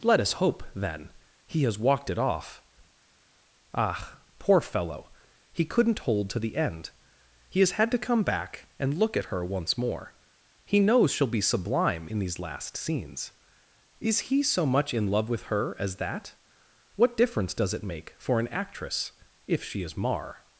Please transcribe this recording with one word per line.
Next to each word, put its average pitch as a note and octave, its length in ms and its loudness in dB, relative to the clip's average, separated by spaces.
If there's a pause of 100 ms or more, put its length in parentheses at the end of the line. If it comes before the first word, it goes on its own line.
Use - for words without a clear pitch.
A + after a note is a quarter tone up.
"Let A3+ 160 6
us G#2 140 0
hope, - 320 0 (100)
then, D#2+ 380 -6 (340)
he D#3 180 0
has G#2+ 140 2
walked B2+ 320 2
it F#2 80 -2
off!" G#2+ 460 -2 (1120)
"Ah G2+ 440 -4 (200)
poor F#3+ 200 6
fellow E2+ 520 -4 (400)
he E3+ 120 0
couldn't A3 360 2
hold G#2 300 0
to A#2+ 100 -2
the A2 160 -4
end; F2 340 -2 (580)
he F#3 120 0
has F#3 120 6
had A3+ 200 2
to A#3+ 160 -2
come A#3 160 2
back F#2 440 -4 (120)
and C#3 180 0
look G#3+ 180 0
at G2+ 100 0
her F2+ 180 -2
once F2+ 340 -2
more. A#2+ 380 -4 (500)
He G3+ 140 4
knows G3+ 320 6
she'll C3 160 2
be G#2+ 140 0
sublime G2+ 680 0
in A2 100 -2
these F2+ 220 -2
last D#2+ 360 -8
scenes." F#2+ 560 -6 (680)
"Is - 300 -2
he C#4 120 4
so F3+ 240 0
much C3+ 280 2
in G#2+ 140 2
love A2 220 2
with A#2 140 -2
her A#2 340 -2
as F#2+ 200 -4
that? A2 360 -6 (600)
What A#3+ 200 4
difference A#2+ 380 2
does G2+ 200 0
it - 100 -6
make E2+ 320 -10
for A#2 220 0
an A#2 100 0
actress - 640 -8 (340)
if E3 160 0
she G2 200 -6
is D#2+ 120 -8
mar F#2+ 520 -4 (120)